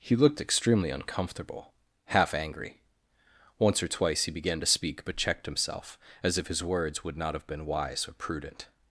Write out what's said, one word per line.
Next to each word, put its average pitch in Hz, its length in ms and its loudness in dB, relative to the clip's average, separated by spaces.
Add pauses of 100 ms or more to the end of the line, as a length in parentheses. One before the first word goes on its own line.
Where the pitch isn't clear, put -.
He - 120 4
looked 131 260 6
extremely 104 480 4
uncomfortable; - 840 -6 (320)
half - 280 4
angry. 76 480 -6 (760)
Once 104 240 4
or 90 40 -2
twice 82 360 0
he - 80 -2
began 82 280 -2
to 78 60 -6
speak, - 400 0
but - 100 -6
checked - 300 -2
himself, - 540 -6 (240)
as 90 160 2
if 85 80 -6
his 82 160 -2
words 85 400 -2
would 80 120 -6
not 78 200 -4
have 78 100 -8
been 76 220 -8
wise 73 400 -2
or 78 60 -18
prudent. - 540 -8 (240)